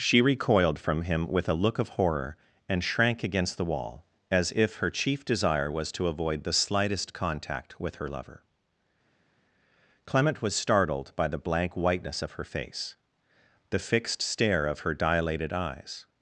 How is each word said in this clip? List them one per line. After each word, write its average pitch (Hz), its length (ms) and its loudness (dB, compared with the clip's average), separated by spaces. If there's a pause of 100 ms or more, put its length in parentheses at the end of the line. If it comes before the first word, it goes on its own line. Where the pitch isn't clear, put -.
She - 180 4
recoiled 113 600 4
from 80 240 0
him 82 240 0
with 87 200 0
a 82 120 0
look 107 180 2
of 113 120 -2
horror, 73 460 0 (320)
and 90 160 0
shrank 117 400 2
against 92 340 -2
the 87 120 -2
wall, 60 340 -6 (280)
as 90 240 2
if 110 220 2
her 92 120 -2
chief 135 340 -2
desire 80 480 0
was 80 200 -4
to 90 160 -2
avoid 78 360 -2
the 85 100 -2
slightest 101 600 0
contact 76 680 -6
with 85 180 -6
her 76 100 -6
lover. 69 360 -10 (1600)
Clement 143 360 2
was 104 140 0
startled 78 600 2
by 80 120 2
the 76 160 -4
blank 87 320 0
whiteness 87 460 0
of 78 100 -6
her - 140 -8
face, - 500 -8 (760)
the 98 60 2
fixed - 440 0
stare 95 440 2
of 76 140 -2
her 82 140 -2
dilated 80 580 0
eyes. 85 540 -8 (160)